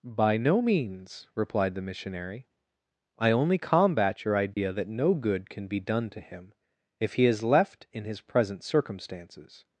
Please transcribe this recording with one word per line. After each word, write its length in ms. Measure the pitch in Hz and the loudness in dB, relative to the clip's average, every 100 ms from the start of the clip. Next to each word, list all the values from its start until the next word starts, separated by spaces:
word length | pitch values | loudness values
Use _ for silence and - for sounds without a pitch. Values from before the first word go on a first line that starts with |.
"By 320 | 123 113 107 110 | -8 0 2 4
no 260 | 127 202 | 2 2
means," 640 | 240 190 110 92 92 - - | 2 0 0 -10 -16 -20 -10
replied 400 | - 107 110 95 | -6 -2 0 0
the 60 | 95 | -2
missionary. 680 | 95 92 101 92 90 110 - _ _ _ _ _ _ _ | -8 -8 -10 -8 -8 -12 -16 _ _ _ _ _ _ _
"I 100 | 113 | 4
only 300 | 117 156 180 | 4 2 0
combat 680 | - 165 196 131 98 - | 2 4 4 4 0 0
your 100 | 110 | 0
idea 380 | 101 101 101 95 | 0 0 -2 -2
that 140 | 95 95 | -2 -6
no 260 | 110 156 | 0 0
good 340 | 180 113 95 95 | 2 0 -2 -4
can 200 | - 98 | -12 -6
be 120 | 101 | -4
done 300 | 95 110 113 | -2 -2 -2
to 100 | 104 | -10
him 340 | - 90 92 _ _ _ _ _ | -14 -16 -18 _ _ _ _ _
if 160 | 110 | -4
he 100 | - | 4
is 180 | 123 107 | 4 4
left 420 | 113 147 202 _ - | 4 4 2 _ -14
in 120 | 110 | -10
his 140 | 104 104 | -10 -10
present 440 | _ 127 101 95 | _ 0 0 -4
circumstances. 1000 | - 156 - 95 - 90 87 - - - _ _ | 0 0 0 -12 -10 -14 -14 -20 -20 -20 _ _